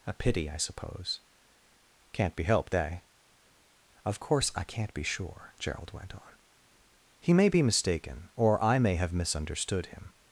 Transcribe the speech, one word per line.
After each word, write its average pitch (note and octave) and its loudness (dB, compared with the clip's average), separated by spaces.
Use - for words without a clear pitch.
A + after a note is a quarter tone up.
A F#2 -6
pity, F2+ 0
I D2+ -8
suppose. - -8
Can't F#2 0
be - -4
helped, F#2+ 2
eh?'' E2+ -2
Of - -4
course, - 0
I F2+ -4
can't - -8
be D2+ -6
sure,' - -8
Gerald - -8
went - -14
on.' - -20
He E3+ 6
may G3 8
be F3 4
mistaken, E2+ 0
or A2 4
I A2+ 4
may G#2 4
have F2 0
misunderstood E2 -2
him. - -18